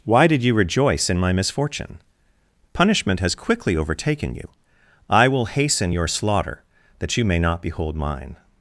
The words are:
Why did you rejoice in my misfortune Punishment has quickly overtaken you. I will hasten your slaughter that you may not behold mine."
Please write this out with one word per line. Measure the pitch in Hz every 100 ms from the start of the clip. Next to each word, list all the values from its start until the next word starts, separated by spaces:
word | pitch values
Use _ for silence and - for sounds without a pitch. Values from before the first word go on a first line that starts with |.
Why | - 117
did | 165 147
you | 123
rejoice | 110 87 127 139 80 -
in | 90
my | 90
misfortune | 92 92 - 147 - - - _ _ _ _ _ _ _
Punishment | - 185 208 - 90
has | 92
quickly | - - 233 - 82
overtaken | 76 78 151 151 65
you. | 60 - _ _ _ _ _ -
I | 101 131
will | 135 110
hasten | 139 147 - 90
your | 87 80
slaughter | - 104 101 - - _ _ _ _
that | 85 -
you |
may | 110 85
not | 85 85
behold | 82 80 78
mine." | 76 73 69 67 - _ _